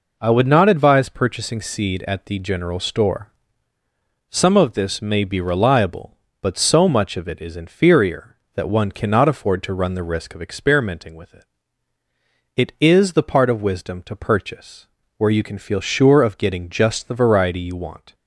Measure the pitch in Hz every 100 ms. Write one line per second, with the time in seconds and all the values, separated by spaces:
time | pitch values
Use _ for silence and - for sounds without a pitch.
0 | _ _ 113 117 127 151 202 165 143 135
1 | 131 - 123 - - 113 - - 101 92
2 | - 98 - 101 92 90 87 90 - -
3 | 101 - - _ _ _ _ _ _ _
4 | _ _ _ - 180 202 139 107 98 -
5 | 104 104 101 98 90 90 120 135 95 -
6 | - _ _ _ 98 - - 156 185 123
7 | 98 - 87 - 85 85 82 _ 165 165
8 | 95 78 - _ _ - 85 107 101 -
9 | 104 110 147 135 101 90 - 92 90 92
10 | 85 82 - 82 85 - - 143 107 85
11 | 82 80 87 - _ _ _ _ _ _
12 | _ _ _ _ _ - 123 _ 156 185
13 | 196 165 - 139 123 113 104 90 - 90
14 | - 107 - 104 - - - - _ _
15 | _ _ 107 107 104 101 - 98 - -
16 | 135 143 117 - 101 90 87 - 113 -
17 | - 120 120 104 92 90 90 90 82 -
18 | _ _